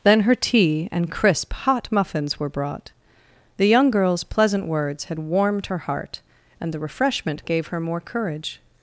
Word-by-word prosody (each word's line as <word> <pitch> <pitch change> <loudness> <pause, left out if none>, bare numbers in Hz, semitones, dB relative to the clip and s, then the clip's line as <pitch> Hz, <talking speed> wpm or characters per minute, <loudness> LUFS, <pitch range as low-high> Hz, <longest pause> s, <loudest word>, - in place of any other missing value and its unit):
Then 210 +1 +7
her 245 +5 +5
tea 175 -9 +2
and 170 0 -2
crisp, 190 -2 +2
hot 265 -3 0
muffins 160 -8 -1
were 150 -1 -3
brought. 140 0 -6 0.7
The 195 - +4
young 255 +5 +6
girl's 185 -5 +2
pleasant 205 +1 +1
words 150 -2 -3
had 165 -1 -7
warmed 200 +5 0
her 185 -2 -4
heart, - - -6 0.4
and 165 -1 -4
the 155 - -6
refreshment 155 - -2
gave 165 -1 -1
her 170 -2 -5
more 165 +1 -4
courage. 165 - -6
170 Hz, 170 wpm, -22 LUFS, 155-205 Hz, 0.7 s, Then